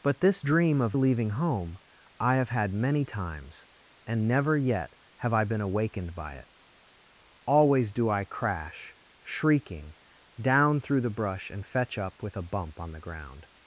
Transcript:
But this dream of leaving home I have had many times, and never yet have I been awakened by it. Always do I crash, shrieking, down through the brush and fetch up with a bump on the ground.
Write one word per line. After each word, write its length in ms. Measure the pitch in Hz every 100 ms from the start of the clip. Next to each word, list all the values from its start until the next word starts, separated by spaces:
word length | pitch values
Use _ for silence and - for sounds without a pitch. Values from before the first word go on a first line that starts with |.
But 180 | 143 135
this 200 | 185 190
dream 420 | 143 160 170 143
of 160 | 117
leaving 360 | 135 131 120 110
home 480 | 104 170 113 85 87 - - - -
I 160 | 117 131
have 120 | 123
had 240 | 120 104
many 320 | 101 127 147
times, 640 | 135 107 87 78 69 - - - - - -
and 200 | 113 110
never 300 | 131 143 151
yet 400 | 131 104 71 - - -
have 160 | 120
I 100 | 110
been 160 | 107 110
awakened 540 | 101 101 110 - 87
by 200 | 87 76
it. 140 | 67 - - - - - - - - - - -
Always 460 | 147 147 135 110
do 180 | 120 113
I 140 | 101
crash, 720 | 98 - 113 87 78 - - - - -
shrieking, 720 | - - 156 147 - 80 76 - - - - -
down 400 | 117 135 147 147
through 220 | - 143
the 120 | 120
brush 360 | 104 104 92 -
and 160 | 98 98
fetch 320 | 127 127 -
up 240 | 95 -
with 140 | 104 101
a 60 |
bump 380 | 87 101 80 76
on 120 | 85
the 80 | 80
ground. 480 | 87 80 69 69 - -